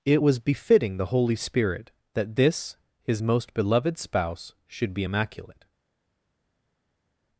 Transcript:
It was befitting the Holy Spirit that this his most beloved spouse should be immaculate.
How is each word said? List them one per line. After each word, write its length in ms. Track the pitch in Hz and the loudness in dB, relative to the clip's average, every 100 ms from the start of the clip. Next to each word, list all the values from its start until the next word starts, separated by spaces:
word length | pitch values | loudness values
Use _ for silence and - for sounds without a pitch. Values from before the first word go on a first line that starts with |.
It 200 | - 147 | 2 4
was 180 | 147 127 | 4 2
befitting 580 | 143 139 - 226 113 95 | -2 -4 4 4 4 -4
the 100 | 95 | -2
Holy 280 | 127 120 | 0 2
Spirit 560 | 117 - 127 104 87 - _ _ | 0 -2 -2 -2 -4 -12 _ _
that 240 | 117 107 110 | -6 -4 2
this 400 | 135 - - - _ _ | 2 2 -12 -18 _ _
his 180 | - 110 | -4 -2
most 360 | 113 117 - | 0 0 0
beloved 420 | - 101 117 147 165 | -2 2 2 0 -6
spouse 560 | - 98 85 85 - _ _ | -4 -4 -4 -8 -16 _ _
should 260 | - 107 | -6 -6
be 120 | 95 | -4
immaculate. 640 | 95 104 110 - 92 - _ _ _ _ _ _ _ _ _ _ _ _ _ _ _ _ _ | -2 -2 -4 -8 -18 -20 _ _ _ _ _ _ _ _ _ _ _ _ _ _ _ _ _